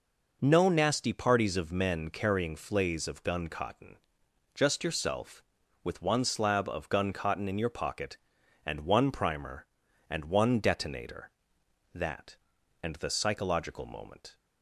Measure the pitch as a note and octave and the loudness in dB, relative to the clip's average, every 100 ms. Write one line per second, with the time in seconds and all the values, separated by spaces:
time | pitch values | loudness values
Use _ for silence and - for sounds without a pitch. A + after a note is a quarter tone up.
0 | _ _ _ _ C3+ D#3+ F#3+ E3 D3+ C#3+ | _ _ _ _ 6 8 8 4 2 0
1 | A#2+ - B2 B2 G#2+ F2+ D#2+ F2+ F#2+ E2+ | -2 0 4 4 4 0 -2 0 0 0
2 | D#2 - A2 G2 E2 D#2 - G#2 F#2 D#2+ | -4 -2 0 0 -2 -8 -2 0 0 -2
3 | E2 D2 - F2 E2 - - - - - | -6 -6 -4 -4 -4 -6 -8 -10 -20 -20
4 | _ _ _ _ _ - C#3 - F3 - | _ _ _ _ _ 0 0 2 -2 -2
5 | - B1+ - - _ _ _ _ F2 - | -2 -4 -10 -18 _ _ _ _ -6 -4
6 | F2 A#2+ B2+ - G#2 G2+ F#2+ D#2 - G2+ | 0 2 0 0 2 2 0 -6 0 0
7 | G2+ F#2 G2+ F2+ G2 G2 A#2 - C#2+ - | 0 -2 -2 0 -2 -2 -2 -2 -6 -4
8 | C#2 - _ _ _ _ D2+ D2+ D2+ G#2+ | -12 -12 _ _ _ _ -8 -6 4 4
9 | C#3 - F#2 D2+ C2+ C2 - _ _ _ | 4 0 -2 -2 -8 -12 -18 _ _ _
10 | _ D#2+ D2+ G2 A2+ A#2+ G2+ F2 D#2 C2 | _ -8 0 2 4 4 2 0 -4 -8
11 | A#1+ - - _ _ _ _ _ _ F2+ | -10 -14 -18 _ _ _ _ _ _ -4
12 | E2 C2+ - - _ _ _ _ E2+ D2+ | -4 -4 -14 -20 _ _ _ _ -8 -6
13 | - - G#2+ G#2 F#2+ E2+ E2 - A#1+ A1 | -4 0 -2 0 0 0 -2 -12 -12 -12
14 | G#1 - - _ _ _ | -14 -18 -20 _ _ _